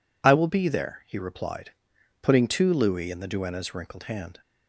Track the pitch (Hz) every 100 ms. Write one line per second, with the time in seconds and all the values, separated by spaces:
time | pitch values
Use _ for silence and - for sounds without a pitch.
0 | _ _ 135 147 165 196 180 131 67 -
1 | _ 101 90 - 85 80 - _ _ _
2 | _ _ - 131 117 - 185 165 107 90
3 | 87 87 92 98 92 90 87 90 85 -
4 | - 107 87 87 _ _